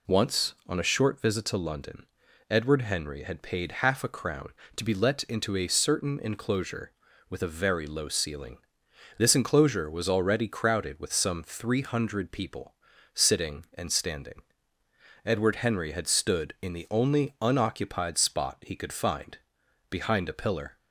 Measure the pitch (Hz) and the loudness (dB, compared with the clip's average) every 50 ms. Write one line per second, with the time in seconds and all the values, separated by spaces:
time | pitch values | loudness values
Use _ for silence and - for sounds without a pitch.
0 | _ - 92 95 117 147 - - - - - _ _ - 90 90 - - - - | _ 4 6 6 6 4 2 0 0 -2 -4 _ _ -4 -4 0 0 0 2 4
1 | 135 139 - - - 117 101 110 - - - 98 85 80 78 71 69 - - - | 2 2 2 2 0 0 0 0 -4 -2 -2 -2 -2 -4 -6 -6 -8 -12 -16 -16
2 | - _ _ _ _ _ _ _ _ _ 107 113 113 131 143 139 120 104 101 85 | -20 _ _ _ _ _ _ _ _ _ 2 2 6 4 4 4 4 -2 -2 -2
3 | 76 71 69 71 71 - 87 - - - - 90 87 78 - - - 131 135 - | -2 -6 -8 -8 -8 -8 -10 -10 -6 -4 -4 -4 -4 -4 -4 2 2 2 2 2
4 | - - - - - 87 76 69 - - - _ - - - - 107 107 107 95 | -4 -6 -6 -6 -6 -6 -6 -6 -10 -14 -16 _ -20 -14 -10 -4 -2 0 2 4
5 | 110 127 143 - - - 120 110 - - 98 95 90 87 - - - - 151 156 | 4 2 2 0 -6 -6 -6 -4 -4 -2 -2 -2 0 0 0 2 2 2 2 0
6 | - 143 143 - - 110 107 - - - 104 95 85 - - 76 - - _ _ | 0 -4 -4 -4 -4 -6 -6 -4 -2 -2 0 0 -2 -4 -8 -12 -12 -14 _ _
7 | _ _ _ _ _ _ 90 - - 85 80 80 92 98 90 82 76 73 76 78 | _ _ _ _ _ _ -6 -4 -4 -4 -2 0 0 0 2 0 -2 -6 -6 -8
8 | 76 73 - - - 78 71 71 67 60 64 - _ _ _ _ _ _ _ - | -6 -4 -2 -4 -4 -4 -6 -10 -10 -12 -14 -18 _ _ _ _ _ _ _ -20
9 | - - - - 110 120 - 143 113 - - 147 156 143 113 98 78 76 78 85 | -20 -20 -2 2 4 6 6 4 4 6 8 8 8 6 4 0 -4 -4 -4 -2
10 | 85 95 92 95 90 95 104 110 120 101 - - - 113 113 104 - - 76 76 | 0 2 2 4 4 4 2 2 0 -4 -4 0 2 2 2 2 0 -4 -8 -10
11 | 85 - - - - 101 87 85 82 - - - - 117 123 135 135 - - 117 | -8 -4 0 0 0 0 0 -2 -6 -10 -12 -6 0 0 0 0 0 -2 0 0
12 | 117 104 - 101 92 - - - 95 - - - - - _ _ _ _ _ - | 0 0 -2 -4 -4 -4 -6 -6 -6 -6 -6 -12 -12 -12 _ _ _ _ _ -20
13 | - _ _ - - - 107 85 85 78 73 71 - _ - - 87 82 - - | -20 _ _ 2 4 4 4 4 2 -4 -6 -10 -14 _ -12 -10 -6 -2 -2 -2
14 | - 90 78 73 69 - - - _ _ _ _ _ _ _ _ _ _ _ _ | -2 -2 -6 -6 -10 -14 -16 -18 _ _ _ _ _ _ _ _ _ _ _ _
15 | _ - - - _ 101 113 104 107 110 104 - - 120 110 92 80 78 76 87 | _ -20 -20 -10 _ 0 0 4 4 2 2 4 0 0 0 0 -2 -4 -6 -6
16 | 78 - - - - - 95 85 78 73 - _ - 90 87 87 80 _ 104 110 | -2 0 0 2 2 2 0 0 -2 -6 -10 _ -8 -8 -8 -8 -8 _ 0 2
17 | 123 139 143 147 143 - _ _ 110 117 135 135 110 113 - - 104 - - - | 4 4 4 2 0 0 _ _ 2 2 4 4 2 0 0 -4 -6 -4 -2 -4
18 | 87 85 80 - - - - 78 67 67 - _ - - - _ - - - - | -4 -2 0 0 0 0 0 -2 -2 -2 -6 _ -12 -12 -8 _ -8 -8 -6 -2
19 | - 104 78 69 - - - - _ _ _ _ _ _ _ _ _ _ - 87 | 0 0 0 -2 -8 -14 -18 -20 _ _ _ _ _ _ _ _ _ _ -6 -4
20 | - - 113 98 90 80 - - - - 90 78 71 - - _ _ _ | 0 0 0 0 0 -2 -6 -4 -2 -2 -2 -2 -6 -10 -14 _ _ _